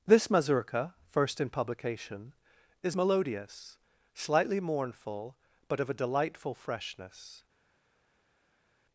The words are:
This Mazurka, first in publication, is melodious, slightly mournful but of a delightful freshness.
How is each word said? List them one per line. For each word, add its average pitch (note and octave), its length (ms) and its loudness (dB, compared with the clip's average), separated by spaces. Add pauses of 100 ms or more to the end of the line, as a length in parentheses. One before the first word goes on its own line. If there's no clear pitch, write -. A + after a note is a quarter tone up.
This A3 240 8
Mazurka, C#3 640 0 (100)
first - 340 0
in C3+ 100 0
publication, A#2 840 -6 (480)
is F3+ 160 -4
melodious, F3+ 840 -2 (360)
slightly G3 460 2
mournful B2+ 720 -4 (320)
but C#3+ 140 -2
of C3 100 -2
a C3+ 40 -2
delightful C3+ 600 -2
freshness. - 880 -10 (1500)